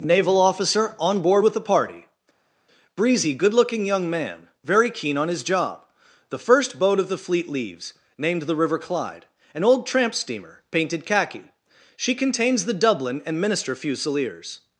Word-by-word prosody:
Naval 185 +3 +4
officer 200 +3 +2
on 190 +4 +1
board 195 +5 +4
with 220 - +4
the 225 - -2
party. 195 - 0 0.9
Breezy, 210 - +2
good 205 - +2
looking 235 -3 +2
young 195 -4 -1
man, 85 - -6 0.2
very 225 +6 +4
keen 145 -8 -4
on 150 +4 -1
his 175 -2 -4
job. 185 0 -1 0.5
The - - -8
first 250 0 +3
boat 195 +1 +3
of 185 - -1
the 190 - -3
fleet 175 -1 -3
leaves, 105 -12 -8 0.2
named 165 +4 -1
the 165 +2 -3
River 160 0 +1
Clyde, 170 -3 -6 0.3
an 160 +6 -4
old 250 +2 +4
tramp 250 -3 +1
steamer, 235 0 -6
painted 165 -1 -1
khaki. 205 -1 0 0.5
She 250 - 0
contains 250 -3 +1
the 235 - -1
Dublin 150 - +1
and 160 0 -4
Minister 185 -10 -1
Fusiliers. 140 - -5
185 Hz, 165 wpm, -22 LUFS, 155-220 Hz, 0.9 s, Naval